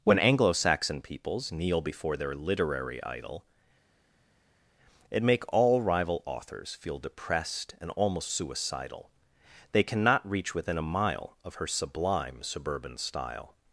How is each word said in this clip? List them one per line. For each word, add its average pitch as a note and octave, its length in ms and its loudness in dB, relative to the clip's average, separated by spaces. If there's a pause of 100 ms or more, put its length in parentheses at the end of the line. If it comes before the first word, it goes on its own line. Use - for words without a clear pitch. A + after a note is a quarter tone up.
When G2+ 140 8
Anglo A2+ 380 6
Saxon D#2 480 2
peoples D#2+ 500 -8
kneel E2+ 300 0
Before D2+ 360 -4
their C#2+ 180 -6
literary C#2+ 680 -2
idol, B1 420 -2 (1700)
It A2 100 2
make A#2+ 300 4
all B2 280 6
rival F2 460 2
authors - 480 -10
feel C#2+ 240 -8
Depressed - 840 -4
and E2+ 120 -8
almost F#2+ 380 0
suicidal; C2 760 -6 (640)
They G#2 140 6
cannot A2+ 440 2
reach G2 260 -2
within E2+ 220 -2
a D#2+ 60 0
mile F2 640 -2
Of F2+ 120 -12
her D#2+ 120 -6
sublime D2+ 760 -4
suburban C#2+ 560 -8
style. - 560 -8 (180)